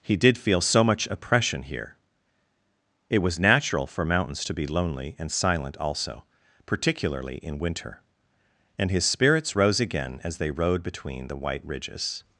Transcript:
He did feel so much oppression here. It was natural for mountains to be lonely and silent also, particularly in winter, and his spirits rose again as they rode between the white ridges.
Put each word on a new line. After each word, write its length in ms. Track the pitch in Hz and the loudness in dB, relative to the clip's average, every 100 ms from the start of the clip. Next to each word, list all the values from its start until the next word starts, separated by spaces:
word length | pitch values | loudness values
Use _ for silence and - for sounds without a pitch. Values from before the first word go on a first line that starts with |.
He 140 | - | 0
did 220 | 98 127 120 | 4 4 4
feel 240 | - 90 | 2 2
so 220 | - 117 | 4 4
much 240 | 113 107 - | 4 2 -2
oppression 560 | - - 120 - 69 | -6 0 0 2 -6
here. 320 | 67 65 55 _ _ _ _ _ _ _ _ _ _ _ _ | -8 -10 -10 _ _ _ _ _ _ _ _ _ _ _ _
It 100 | 107 | 2
was 200 | 90 85 | 2 4
natural 480 | 95 131 - 78 67 | 4 4 4 -2 -2
for 180 | - | -2
mountains 380 | 80 87 69 71 | 0 0 0 -6
to 100 | - | -6
be 120 | 78 71 | -4 -2
lonely 500 | 80 87 67 69 - | 0 0 -4 -8 -8
and 120 | 80 | -6
silent 460 | - 92 85 69 73 | 0 0 0 -4 -6
also, 460 | 78 73 - - _ _ _ _ - | -6 -4 -8 -10 _ _ _ _ -6
particularly 720 | - - 160 90 67 65 65 | -2 -2 -2 -4 -4 -8 -10
in 160 | 78 73 | -8 -4
winter, 440 | 85 80 57 - _ _ _ _ _ _ _ - | -4 -4 -10 -16 _ _ _ _ _ _ _ -2
and 120 | 95 | 2
his 140 | 92 | 2
spirits 540 | - - 131 160 156 101 | 0 4 4 4 0 4
rose 240 | 101 104 | 4 4
again 420 | 113 80 65 65 | -2 -2 -6 -6
as 160 | 87 82 | -8 -4
they 120 | 78 | -4
rode 320 | 71 85 90 | 0 0 0
between 460 | 87 - 80 65 65 | -2 -10 -8 -8 -8
the 80 | 71 | -6
white 280 | 69 69 | -4 -6
ridges. 600 | - 67 - - - - _ | -6 -8 -8 -8 -8 -8 _